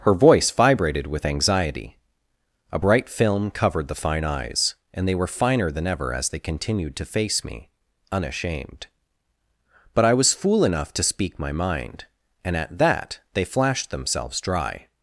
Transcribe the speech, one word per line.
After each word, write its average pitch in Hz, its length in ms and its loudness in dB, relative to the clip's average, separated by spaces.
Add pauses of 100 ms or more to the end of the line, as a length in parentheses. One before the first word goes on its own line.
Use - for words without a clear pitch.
Her 104 120 6
voice 127 380 8
vibrated 85 560 2
with 73 180 -4
anxiety. 71 720 -2 (720)
A 82 80 -4
bright 101 320 4
film 104 420 0
covered 85 380 -2
the - 60 -4
fine 78 300 -2
eyes, 71 500 -4 (180)
and 95 140 -2
they 92 80 2
were 90 120 0
finer 120 440 0
than 80 160 -4
ever 67 260 -4
as 64 160 -4
they - 100 -8
continued 80 580 -4
to 92 80 -8
face - 400 -4
me 57 240 -14 (420)
unashamed; 82 760 -6 (1080)
but 113 100 4
I 113 80 6
was 131 200 2
fool 202 320 2
enough 80 300 0
to - 80 -2
speak - 360 -2
my 71 120 -4
mind, 78 540 -4 (380)
and 87 140 -2
at 87 220 -6
that - 420 0 (120)
they 92 120 0
flashed 131 460 -2
themselves - 500 -6
dry. 71 480 -4 (140)